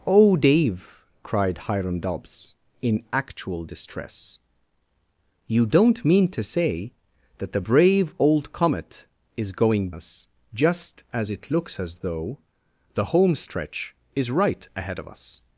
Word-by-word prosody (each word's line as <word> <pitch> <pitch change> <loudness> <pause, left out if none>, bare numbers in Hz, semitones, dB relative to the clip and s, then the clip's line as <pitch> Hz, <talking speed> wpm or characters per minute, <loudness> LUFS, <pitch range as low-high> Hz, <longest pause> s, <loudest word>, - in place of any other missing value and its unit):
"Oh, 200 0 +8
Dave!" 140 - +2 0.2
cried 95 -1 -2
Hiram 95 -4 -2
Dobbs, - - -6 0.3
in 115 -3 0
actual 95 -10 -4
distress. 80 - -8 1.1
"You 115 +1 +2
don't 230 - +5
mean 180 +3 +5
to 115 - -4
say 110 - -1 0.4
that - - -7
the 100 - -1
brave 165 - +4
old 150 0 +3
Comet 170 -4 -2 0.3
is 105 -4 -4
going 105 -2 +1
us 85 0 -7 0.3
just 170 +7 +1
as 110 -3 -2
it 105 - -8
looks 165 +3 -1
as 90 -2 -5
though 85 -3 -6 0.6
the - - -2
home 175 -1 +5
stretch - - -3 0.2
is 130 -3 0
right 195 +9 +1
ahead - - -6
of - - -10
us?" - - -8
120 Hz, 135 wpm, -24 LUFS, -, 1.1 s, Oh